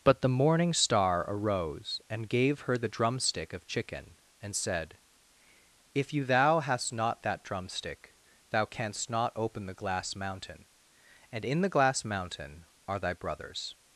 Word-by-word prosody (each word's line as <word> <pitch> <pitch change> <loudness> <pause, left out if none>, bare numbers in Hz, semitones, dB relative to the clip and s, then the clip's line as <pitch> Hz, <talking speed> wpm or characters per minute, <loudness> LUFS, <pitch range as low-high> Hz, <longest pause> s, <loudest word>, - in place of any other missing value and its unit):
But 135 -1 +7
the 130 - +4
morning 160 +6 +4
star 95 - +5
arose, 100 -4 -2
and 110 0 -6
gave 130 +6 +3
her 125 -1 0
the 115 -2 -2
drumstick 115 +2 0
of - - -11
chicken, - - -6 0.3
and 100 -1 -8
said, - - -2 1.0
"If 140 -1 -1
you 145 -2 -1
thou 130 +6 +6
hast 130 -5 0
not 115 0 -1
that - - -2
drumstick 95 -2 -7 0.3
thou 110 -2 +2
canst 105 -1 -5
not 115 +1 0
open 110 -2 -4
the 95 - -9
Glass 95 0 -3
mountain, 95 -1 -9 0.7
and 110 - -6
in 145 +8 +1
the 200 - +3
Glass 135 -5 +4
mountain 85 -6 -7 0.2
are - - -2
thy - - -1
brothers." - - -7
115 Hz, 155 wpm, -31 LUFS, 100-135 Hz, 1.0 s, But